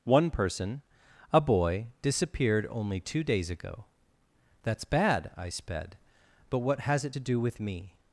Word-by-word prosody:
One 145 +7 +6
person, 100 - -2 0.5
a 155 - +10
boy, 90 - +2 0.2
disappeared 130 - +2
only 105 -5 -3
two 95 - -2
days 90 - 0
ago." 85 - -10 0.8
"That's - - -2
bad," - - +3
I 90 -1 -8
sped. 90 - -7 0.5
"But 130 - +1
what 140 +3 +1
has 145 +1 +1
it 145 - -6
to 140 - -6
do 125 -2 0
with 120 -1 -1
me?" 95 -3 -7
115 Hz, 155 wpm, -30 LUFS, 95-140 Hz, 0.8 s, a